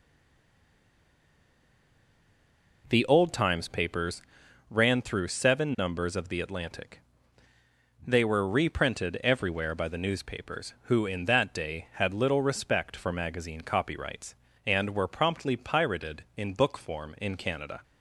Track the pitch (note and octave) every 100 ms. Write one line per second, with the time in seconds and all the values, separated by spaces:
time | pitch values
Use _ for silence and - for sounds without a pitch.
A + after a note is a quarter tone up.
0 | _ _ _ _ _ _ _ _ _ _
1 | _ _ _ _ _ _ _ _ _ _
2 | _ _ _ _ _ _ _ _ - A#2
3 | - D3+ F3 - G2 E2+ - - E2+ F2
4 | E2+ - - - - - _ A2 A#2 B2+
5 | - G#2 F2 - C3 C3+ D3+ B2+ F2+ F2
6 | F2 F#2 F2 F2 E2+ F#2+ E2 - - -
7 | _ _ _ _ _ _ _ _ _ _
8 | - B2 A2+ G#2 G2 A#2 E3 - C#3+ G#2+
9 | F2+ E2+ A#2+ C3 F#2+ E2 D#2+ E2 E2 E2
10 | F#2+ G2 - - - - - - - A#2+
11 | G2+ F#2 F2 B2+ G#2 - D#2 D#2+ - -
12 | F#2+ G2+ C3 C#3 C3+ C3+ - G#2 - -
13 | F2+ F2 E2+ E2+ E2 D#2+ - G2 - D2+
14 | C2+ - - - _ _ - G2 G3+ G3+
15 | F#3 - D#3+ D#3+ C#3+ A#2+ - D#3 D#3+ F2
16 | D#2+ D#2 - - G2+ F#2+ C#3 - - D#2
17 | D2+ - G2+ F#2+ F#2+ D#2+ D2 - - _